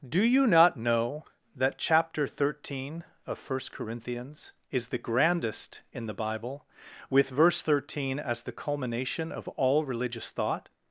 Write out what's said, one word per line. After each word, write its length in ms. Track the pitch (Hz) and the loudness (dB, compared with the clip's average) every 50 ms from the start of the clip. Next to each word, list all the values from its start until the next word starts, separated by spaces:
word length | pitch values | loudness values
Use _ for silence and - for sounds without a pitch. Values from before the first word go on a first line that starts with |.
| - | -10
"Do 160 | 123 135 180 220 | 0 2 2 4
you 220 | 233 247 269 277 | 4 4 4 4
not 300 | 240 175 160 165 - - | 6 8 8 8 6 6
know 480 | 127 113 120 117 117 117 120 143 151 - - _ _ _ _ _ | 0 0 2 2 2 2 0 -4 -8 -12 -16 _ _ _ _ _
that 220 | 127 131 135 - | 0 0 0 0
chapter 500 | - - - 160 160 165 - - 156 147 | -2 0 4 4 4 4 2 -2 -4 -4
thirteen 760 | 117 - - 143 143 147 _ - - 143 135 131 139 160 165 - - _ _ _ | -4 0 0 0 0 0 _ -10 -8 -8 -8 -8 -8 -10 -12 -12 -14 _ _ _
of 100 | - 127 | -8 -8
First 340 | - - - 135 135 - - | -8 -6 -6 -6 -6 -6 -8
Corinthians 800 | - - 120 107 117 120 - 123 120 120 123 139 151 - - - _ _ _ _ | -8 -8 -6 -6 -6 -6 -6 -6 -6 -6 -8 -10 -12 -14 -16 -16 _ _ _ _
is 160 | - 131 113 | -2 -2 -2
the 100 | - - | -2 -6
grandest 840 | 117 - - 113 123 147 170 180 170 131 110 101 - - - - - _ _ - | -6 -4 0 2 2 4 2 2 0 -2 -2 -2 -2 -4 -4 -6 -16 _ _ -10
in 140 | 127 117 | -8 -6
the 60 | 110 101 | -6 -6
Bible, 500 | 92 110 110 110 107 110 123 139 143 _ _ _ - - - - - - _ | -4 -4 -4 -4 -6 -6 -8 -10 -10 _ _ _ -20 -20 -20 -20 -20 -8 _
with 180 | 131 135 139 - | 4 4 4 4
verse 320 | 127 131 160 175 165 - | 4 4 6 6 6 2
thirteen 560 | - - 151 143 143 - - 147 139 135 131 | 2 2 0 0 0 -4 -6 -4 -4 -4 -4
as 240 | 143 151 131 120 - | -4 -4 -2 -4 -2
the 100 | - 127 | -4 -6
culmination 800 | 120 - - 147 147 143 135 120 117 120 131 - - - 160 165 | -10 -6 -4 -4 -4 -2 -2 -2 -2 -2 -4 -4 -4 -4 -6 -6
of 160 | - 127 101 - | -6 -8 -8 -8
all 360 | - - 143 131 139 151 151 | -2 0 2 2 2 2 0
religious 460 | 135 123 117 127 120 117 117 - - | 0 -2 -2 -2 -4 -4 -4 -6 -4
thought? 400 | - - 107 113 151 185 - - _ _ _ _ | -2 -2 0 0 -2 -4 -6 -16 _ _ _ _